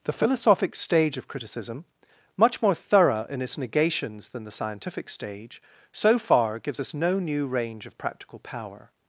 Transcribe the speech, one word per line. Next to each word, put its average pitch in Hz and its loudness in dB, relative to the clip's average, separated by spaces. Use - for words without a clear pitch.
The 147 0
philosophic 226 2
stage 160 2
of 127 -10
criticism, 117 -10
much 247 4
more 202 4
thorough 147 4
in 139 -4
its 127 -6
negations 135 -2
than 110 -10
the 107 -10
scientific 110 -8
stage, 104 -10
so 226 4
far 117 2
gives 131 -6
us - -6
no 175 0
new 147 -2
range 117 -4
of - -16
practical - -8
power. 110 -12